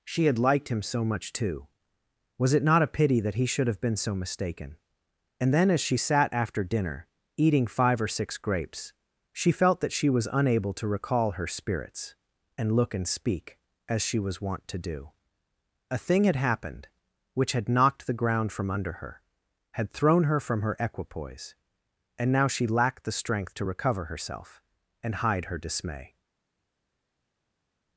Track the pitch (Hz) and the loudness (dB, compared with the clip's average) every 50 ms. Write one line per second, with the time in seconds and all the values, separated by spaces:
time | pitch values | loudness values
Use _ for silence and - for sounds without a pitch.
0 | _ - - 165 165 151 127 113 120 131 143 143 143 - 123 107 98 - - 117 | _ -4 -2 2 4 4 4 4 4 4 4 2 0 -2 -2 -2 -2 -2 -2 0
1 | 113 110 107 104 - - - - 117 95 78 67 69 _ _ _ _ _ _ _ | 0 0 -2 -2 -6 -8 -6 -4 -2 -2 -2 -4 -8 _ _ _ _ _ _ _
2 | _ _ _ _ _ _ _ - 127 127 143 143 123 156 160 170 156 - - - | _ _ _ _ _ _ _ -2 2 2 2 4 4 6 6 6 4 2 2 2
3 | 156 139 131 117 98 104 98 107 127 120 - - 131 117 107 - - 117 110 98 | 4 4 4 4 2 0 0 0 -2 0 0 0 0 0 0 0 0 -2 0 0
4 | - 113 101 95 90 - - - 101 87 82 - 78 69 76 _ _ _ _ _ | -2 -2 -2 -2 -4 -6 -6 -6 -6 -6 -6 -8 -12 -14 -14 _ _ _ _ _
5 | _ _ _ _ _ _ _ _ 127 131 131 160 185 196 180 151 - - 135 120 | _ _ _ _ _ _ _ _ 2 2 4 4 4 4 4 2 2 0 -2 -2
6 | - - 151 143 143 - - 120 117 - - 110 98 87 113 110 95 82 69 67 | 0 2 2 2 2 2 2 -2 -2 -2 -2 -4 -2 0 0 0 0 -2 -4 -8
7 | - _ _ _ _ _ _ - 151 160 151 139 123 110 - - 127 123 123 113 | -12 _ _ _ _ _ _ 2 2 4 4 4 2 0 0 2 2 2 2 2
8 | 110 101 - - 104 - - - - 107 98 87 73 - - - - - _ _ | -2 -4 -2 -4 -6 -6 -8 -6 -2 -2 -2 -2 -2 -6 -10 -16 -16 -16 _ _
9 | _ _ _ _ _ _ _ - - 175 160 - 185 180 180 - - - - - | _ _ _ _ _ _ _ 0 2 2 2 4 2 2 2 2 -2 -4 -2 0
10 | - 143 127 120 110 - - 135 139 131 117 113 95 101 95 - - 104 104 98 | 2 2 2 2 0 0 0 2 2 4 2 2 2 -2 -4 -4 -2 -2 -2 -4
11 | - - 131 120 113 107 - - 87 80 - - _ - 95 76 58 - _ - | -2 -2 0 0 2 0 -2 -4 -6 -6 -6 -8 _ -4 -4 -4 -4 -8 _ -14
12 | - - - _ _ _ _ _ _ _ _ - 117 107 110 120 120 - - 95 | -14 -14 -18 _ _ _ _ _ _ _ _ -2 0 2 2 2 2 2 -2 -4
13 | 92 - - - _ 127 95 80 _ - - _ _ _ _ _ _ - 117 110 | -4 -4 -6 -4 _ -2 -2 -2 _ -14 -20 _ _ _ _ _ _ -4 -2 -2
14 | - - - 113 98 98 90 - 101 98 95 - _ - - 92 80 90 80 69 | -2 -2 -2 -2 -2 -2 -4 -4 -4 -6 -6 -6 _ -8 -10 -8 -6 -6 -8 -8
15 | 69 73 _ _ _ _ _ _ _ _ _ _ _ _ _ _ _ _ 131 120 | -10 -14 _ _ _ _ _ _ _ _ _ _ _ _ _ _ _ _ -8 -6
16 | - - 175 196 208 202 156 131 135 127 113 - - 80 60 64 - _ _ _ | 0 2 2 4 4 4 2 2 2 0 0 0 -4 -12 -12 -12 -18 _ _ _
17 | _ _ _ _ _ _ _ 127 131 - - 123 110 - 120 127 131 139 - - | _ _ _ _ _ _ _ 0 0 0 0 -2 0 2 4 4 4 4 2 0
18 | - - 123 110 120 117 113 113 110 101 - - 98 95 95 101 92 87 - - | -6 -6 -2 0 0 0 2 0 0 -2 -2 -4 -4 -2 -2 -2 -4 -6 -6 -8
19 | - 62 - - _ _ _ _ _ _ _ _ _ _ - - 113 - - - | -12 -14 -14 -18 _ _ _ _ _ _ _ _ _ _ -6 -6 -6 -4 -2 2
20 | 147 151 165 180 170 147 156 143 - - 120 107 104 107 95 - 117 117 - - | 4 6 6 6 4 4 2 0 0 -2 -2 -2 0 -2 -2 -2 -4 -4 -4 -8
21 | 82 _ - 82 73 65 64 - - - - _ _ _ _ _ _ _ _ _ | -10 _ -8 -10 -10 -10 -12 -14 -16 -18 -18 _ _ _ _ _ _ _ _ _
22 | _ _ _ - 120 127 131 135 135 131 - - 123 110 110 117 120 127 - - | _ _ _ -2 0 2 4 4 2 2 2 0 0 0 2 2 2 0 0 -4
23 | _ 113 - - - - 113 101 95 - _ - 104 95 90 - - 135 113 98 | _ -8 -6 -6 -4 -2 -2 -2 -2 -6 _ -6 -4 -4 -4 -2 -2 -2 -2 -2
24 | 82 80 82 76 - - 71 50 - - - - _ _ _ _ _ _ _ _ | -4 -8 -8 -10 -8 -10 -10 -12 -12 -18 -20 -20 _ _ _ _ _ _ _ _
25 | - 117 104 87 120 113 104 92 82 - 90 80 - 80 - - - 87 76 67 | -8 -6 -4 -2 0 0 0 -2 -4 -6 -8 -8 -6 -8 -8 -6 -8 -8 -10 -10
26 | 64 - _ _ _ _ _ _ _ _ _ _ _ _ _ _ _ _ _ _ | -14 -18 _ _ _ _ _ _ _ _ _ _ _ _ _ _ _ _ _ _
27 | _ _ _ _ _ _ _ _ _ _ _ _ _ _ _ _ _ _ _ | _ _ _ _ _ _ _ _ _ _ _ _ _ _ _ _ _ _ _